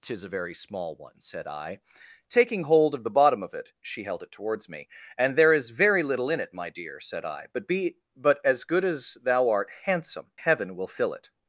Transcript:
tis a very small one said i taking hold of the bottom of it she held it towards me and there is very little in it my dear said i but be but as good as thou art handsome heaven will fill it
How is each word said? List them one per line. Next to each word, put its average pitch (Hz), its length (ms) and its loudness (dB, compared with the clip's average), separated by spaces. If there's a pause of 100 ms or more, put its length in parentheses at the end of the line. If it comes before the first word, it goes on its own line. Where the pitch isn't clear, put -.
tis 104 220 -8
a 95 60 -14
very 87 240 -6
small 87 420 -8
one 71 260 -20
said 82 240 -10
i 78 340 -10 (480)
taking 240 360 2
hold 156 320 6
of 120 80 -10
the 113 80 -4
bottom 135 320 6
of 87 100 -12
it 76 180 -10 (100)
she - 220 -10
held 92 200 -6
it 87 80 -18
towards 107 360 -6
me 76 200 -14 (300)
and 135 200 2
there 160 160 8
is 131 160 0
very 180 340 2
little 131 260 -2
in 160 100 0
it 90 140 -8
my 90 160 -8
dear 78 300 -12
said - 240 -8
i 76 300 -8
but 104 140 -6
be 180 300 -2 (180)
but 139 280 2
as 131 200 2
good 180 200 0
as 160 380 -4
thou 127 280 2
art 101 200 2 (140)
handsome - 540 -4
heaven 107 380 0
will 90 120 -4
fill 107 260 -2
it - 160 -16 (200)